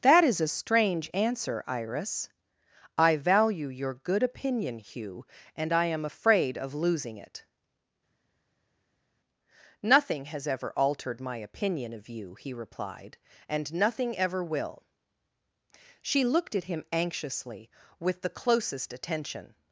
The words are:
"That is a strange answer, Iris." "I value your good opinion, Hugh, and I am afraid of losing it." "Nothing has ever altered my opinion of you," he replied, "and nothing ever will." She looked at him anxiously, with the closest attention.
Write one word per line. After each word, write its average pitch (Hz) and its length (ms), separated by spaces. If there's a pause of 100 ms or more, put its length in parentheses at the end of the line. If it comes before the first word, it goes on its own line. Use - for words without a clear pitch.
"That 320 220
is 233 180
a 156 60
strange 196 640
answer, 196 540
Iris." 123 640 (680)
"I 160 200
value 180 500
your 131 260
good 185 300
opinion, 233 560
Hugh, 104 480 (280)
and 156 160
I 170 140
am 156 200
afraid 151 520
of 135 180
losing 147 440
it." - 260 (2500)
"Nothing 208 440
has 147 200
ever 131 280
altered 135 460
my 127 180
opinion 127 540
of 107 160
you," 104 280
he 131 180
replied, 101 640 (300)
"and 151 260
nothing 233 420
ever 185 280
will." 143 400 (1200)
She 277 200
looked 285 300
at 185 120
him 170 260
anxiously, 139 760 (300)
with 180 240
the 180 80
closest 226 640
attention. 127 640 (160)